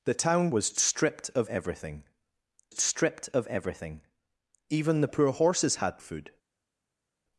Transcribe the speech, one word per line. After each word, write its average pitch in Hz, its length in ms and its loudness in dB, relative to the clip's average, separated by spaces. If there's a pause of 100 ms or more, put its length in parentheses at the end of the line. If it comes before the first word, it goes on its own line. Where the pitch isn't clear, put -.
The 127 80 0
town 175 360 2
was 110 180 2
stripped - 680 0
of 117 140 0
everything 82 560 -6 (640)
stripped - 640 -2
of 123 140 0
everything; 85 540 -6 (680)
even 156 320 2
the 147 60 4
poor 143 240 2
horses 160 440 2
had - 260 -4
food. - 360 -14 (1080)